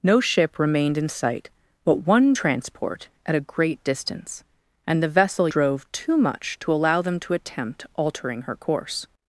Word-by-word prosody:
No 200 +5 +6
ship 170 - +2
remained 150 -1 +2
in 155 +1 -1
sight 120 -5 -3 0.3
but - - +2
one 250 +9 +6
transport 135 - -3 0.2
at 160 - +1
a - - +2
great 160 +2 -2
distance, 135 -2 -5 0.4
and 165 +1 +1
the 165 - +2
vessel 185 +1 +3
drove 140 -3 0
too 320 0 -1
much 265 -6 0
to 165 - -1
allow 160 +2 +3
them 175 -1 -3
to - - -6
attempt 130 -8 -6
altering 130 -6 -4
her - - -7
course. - - -4
160 Hz, 170 wpm, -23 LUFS, 145-180 Hz, 0.4 s, No